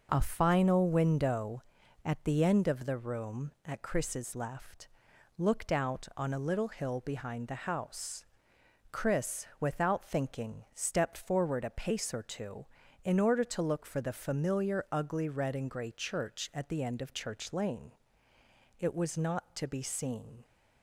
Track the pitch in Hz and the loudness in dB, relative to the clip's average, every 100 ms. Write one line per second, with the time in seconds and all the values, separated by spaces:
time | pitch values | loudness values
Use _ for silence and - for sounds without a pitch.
0 | - 143 - - 170 180 185 185 180 165 | 2 2 2 4 6 8 6 6 6 6
1 | 165 156 135 117 107 123 - _ - - | 6 6 4 2 -2 -8 -14 _ -20 -8
2 | 160 151 - 147 165 202 175 127 127 127 | -4 -2 2 4 6 6 4 0 -2 -4
3 | 120 120 110 113 143 _ - 143 - 170 | -2 -4 -4 -4 -6 _ -10 -10 -2 -2
4 | - 131 120 123 117 127 - - - - | 0 -6 -6 -6 -6 -8 -16 -20 -20 -20
5 | _ - _ - 180 226 - 151 131 131 | _ -20 _ 0 0 0 0 0 2 -2
6 | - - 135 139 139 190 220 - 135 127 | -8 -4 -2 0 0 0 -2 -2 -2 -2
7 | 143 139 127 117 120 131 - 165 - - | -4 -6 -6 -6 -6 -6 -4 -4 -4 -10
8 | - - - _ _ _ _ _ - - | -10 -12 -16 _ _ _ _ _ -12 -2
9 | 220 175 - - - - 147 - 170 196 | 2 2 0 -8 -12 -4 -2 0 0 0
10 | - 151 135 - 113 107 - - - 180 | 0 -2 -2 -4 -8 -10 -16 -6 0 2
11 | 165 - - 185 170 131 117 - - - | 2 -2 0 2 2 0 -2 -4 -2 -2
12 | - 120 - - 104 98 - - - - | -2 -6 -8 -10 -10 -10 -16 -20 -20 -8
13 | 185 185 214 233 240 - 160 151 - 143 | 2 4 6 4 2 0 0 0 -2 -4
14 | 127 - - 139 170 196 196 196 - 139 | -4 -6 -2 0 2 2 2 -2 -2 -2
15 | 147 160 156 139 135 131 131 127 117 - | -2 -2 -2 0 -2 -2 -4 -4 -8 -6
16 | - 180 110 - - 147 - 165 127 120 | -4 -2 -4 -6 -8 -6 -4 -2 -2 -4
17 | 131 - 123 107 - 170 202 117 - _ | -6 -6 -8 -8 -6 -2 -2 -4 -12 _
18 | _ _ _ _ _ _ _ _ 175 160 | _ _ _ _ _ _ _ _ -2 0
19 | 170 - 165 175 _ - 143 135 131 - | -2 0 0 -2 _ -8 -4 -4 -4 -4
20 | 139 113 104 117 - _ _ _ | -4 -4 -8 -18 -20 _ _ _